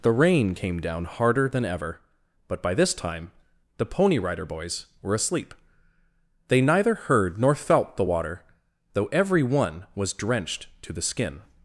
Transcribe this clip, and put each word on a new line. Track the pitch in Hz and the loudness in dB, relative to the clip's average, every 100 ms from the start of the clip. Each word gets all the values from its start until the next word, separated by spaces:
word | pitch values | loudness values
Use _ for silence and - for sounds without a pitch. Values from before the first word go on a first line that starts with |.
The | 120 | 4
rain | 113 170 175 101 | 4 6 6 2
came | 92 98 85 | 0 -4 -4
down | 85 82 | -4 -6
harder | 85 - 117 120 135 | -8 0 2 4 0
than | 131 | -2
ever, | 107 87 80 - _ _ _ _ _ | -2 -4 -6 -10 _ _ _ _ _
but | 92 | -4
by | 87 | -2
this | 95 - | 2 0
time | - 87 82 87 _ _ _ _ - | 0 -6 -8 -12 _ _ _ _ -8
the | |
Pony | 113 - 196 143 | -6 2 2 2
Rider | 90 87 | -2 -6
Boys | 78 80 85 - - _ | -8 -8 -8 -10 -12 _
were | 95 | -4
asleep. | 107 - 170 - - _ _ _ _ _ _ _ _ _ | -2 0 -4 -6 -20 _ _ _ _ _ _ _ _ _
They | 127 | 2
neither | 131 180 214 | 4 4 2
heard | 214 - 123 92 90 | -2 2 2 2 2
nor | 131 | 2
felt | 147 - 156 - - | 2 2 2 2 -2
the | |
water, | 90 85 80 90 _ _ _ _ _ | 0 0 -2 -8 _ _ _ _ _
though | 101 101 | -4 0
every | 165 196 185 | 0 2 2
one | 123 139 101 80 92 | 2 2 0 -4 -12
was | - 98 | -6 -4
drenched | - 104 120 82 - - - | -4 -2 -2 -2 -10 -12 -18
to | - | -12
the | 82 | -8
skin. | - - 98 71 - _ | -6 -4 -6 -6 -20 _